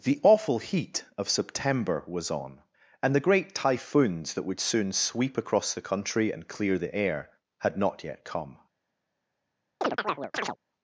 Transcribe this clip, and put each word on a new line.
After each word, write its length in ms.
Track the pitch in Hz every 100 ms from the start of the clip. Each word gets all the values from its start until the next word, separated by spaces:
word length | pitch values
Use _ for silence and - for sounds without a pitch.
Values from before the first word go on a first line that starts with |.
The 160 | 127 143
awful 340 | 196 214 - 117
heat 480 | - 185 107 - -
of 140 | - 101
September 720 | - 95 - 139 135 92 78 80
was 240 | 87 80
on, 320 | 76 67 67 _ _ _ _
and 100 | 131
the 60 | 139
great 340 | 151 196 156
typhoons 800 | - 139 131 - 147 123 82 78
that 120 | -
would 140 | 90 92
soon 340 | - 113 98
sweep 440 | 95 - 117 131 127
across 380 | - 107 -
the 60 | -
country 500 | - 98 101 113 107
and 160 | - -
clear 320 | - 101 92
the 160 | 82
air 420 | 101 98 73 69 _ _ _
had 180 | 104 95
not 260 | 98 -
yet 200 | 80 -
come. 380 | - 85 71 64 _ _ _ _ _ _ _ _ _ _ _ _ - - 208 147 135 - 214 - _ _